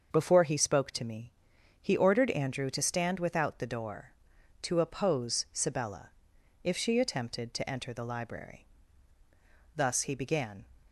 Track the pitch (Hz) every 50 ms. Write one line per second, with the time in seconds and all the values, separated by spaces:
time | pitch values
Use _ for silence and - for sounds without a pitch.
0 | _ _ - 160 - - 180 180 175 139 156 143 - - 156 139 131 - - -
1 | 127 113 110 107 117 - _ _ _ _ _ _ _ _ _ _ _ - 190 -
2 | 180 185 202 240 262 226 - 147 139 135 123 - 139 135 - - 139 - - 180
3 | 175 175 185 175 175 170 - 165 151 - - - 123 120 123 117 113 107 98 -
4 | - - _ _ _ _ _ - - _ - - - - 180 170 165 - - -
5 | 208 190 156 127 120 117 - - - _ - - - 156 127 135 120 107 98 78
6 | - - _ - _ _ _ - _ _ _ _ - 180 180 - - - 233 240
7 | 262 - - 135 120 117 - - 117 117 - - - - 139 123 - - 117 123
8 | 120 117 120 120 117 - - 80 87 - - - - - - - - _ - -
9 | - _ - _ - _ - _ _ - - - - - _ 151 143 127 123 -
10 | - - 139 120 135 123 160 156 127 107 101 98 - - - - _ -